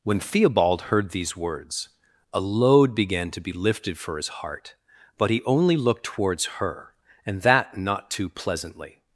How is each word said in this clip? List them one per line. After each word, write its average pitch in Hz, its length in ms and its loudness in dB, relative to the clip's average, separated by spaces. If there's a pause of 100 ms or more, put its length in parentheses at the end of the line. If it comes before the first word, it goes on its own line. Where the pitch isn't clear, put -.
When 104 160 0
Theobald 95 640 2
heard 104 280 0
these 90 260 -6
words 82 520 -8 (440)
a 104 60 0
load 123 560 6
began 92 360 0
to - 100 -10
be 87 100 -8
lifted 95 480 -2
for 80 180 -8
his 76 120 -8
heart, - 460 -12 (420)
but 101 120 2
he 117 140 0
only 165 340 2
looked 120 260 0
towards 95 420 -2 (120)
her, - 360 -8 (320)
and 98 160 -6
that 127 360 2
not 98 320 -4
too 95 200 -4
pleasantly. 80 720 -8 (140)